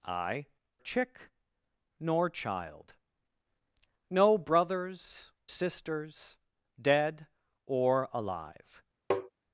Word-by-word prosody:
I 90 +11 -4 0.3
chick 255 +1 -4 0.7
nor 165 +2 +1
child. 95 - -7 1.1
No 200 +4 +7
brothers 180 +3 0
sisters, 155 -4 -6 0.4
dead 150 +2 +3 0.4
or 130 0 +3
alive. 105 -6 -8
155 Hz, 65 wpm, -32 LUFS, 130-180 Hz, 1.1 s, No